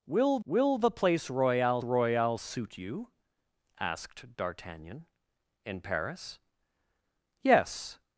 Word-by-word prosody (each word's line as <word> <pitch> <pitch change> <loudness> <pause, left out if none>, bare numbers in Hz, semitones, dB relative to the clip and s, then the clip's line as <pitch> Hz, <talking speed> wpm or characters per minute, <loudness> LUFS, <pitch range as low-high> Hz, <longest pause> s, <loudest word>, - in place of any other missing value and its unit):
"Will 275 +1 +2
will 270 +4 +2
the 235 0 +3
Place 170 -6 +1
Royale 125 -1 +2
Royale 120 -1 +1
suit 110 +1 -8
you?" 150 - -9 0.7
asked 125 -3 -7
D'Artagnan. 90 - -9 0.6
"In 95 -2 -8
Paris?" - - -6 1.0
"Yes." - - +3
125 Hz, 95 wpm, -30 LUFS, 115-180 Hz, 1.0 s, the